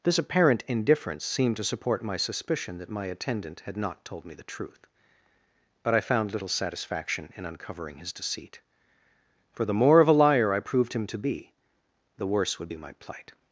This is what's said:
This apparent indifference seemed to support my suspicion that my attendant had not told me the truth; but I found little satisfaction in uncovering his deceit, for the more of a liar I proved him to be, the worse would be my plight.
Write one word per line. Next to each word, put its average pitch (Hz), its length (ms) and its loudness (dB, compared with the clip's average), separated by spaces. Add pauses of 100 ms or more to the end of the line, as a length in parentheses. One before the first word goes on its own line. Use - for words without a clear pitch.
This 170 140 2
apparent 156 480 4
indifference 110 580 2
seemed 120 340 0
to 107 60 -4
support 110 400 -2
my 101 140 -4
suspicion - 640 -4
that 87 100 -10
my 101 160 -4
attendant 92 560 -6
had 98 160 -8
not 101 260 -4
told 82 220 -12
me 80 80 -12
the 78 100 -18
truth; - 440 -12 (960)
but 117 100 2
I 110 80 4
found 110 300 0
little 101 160 -4
satisfaction 85 880 -4
in 95 100 -10
uncovering 82 520 -10
his 82 140 -12
deceit, - 500 -10 (920)
for 120 100 -4
the 101 120 0
more 139 240 8
of 156 80 8
a 156 60 6
liar 143 400 6
I 98 60 0
proved 123 340 0
him 110 120 -2
to 104 140 -8
be, 110 340 -6 (640)
the 98 80 -4
worse 98 320 0
would 85 140 -10
be 82 80 -8
my 76 180 -14
plight. - 380 -16 (200)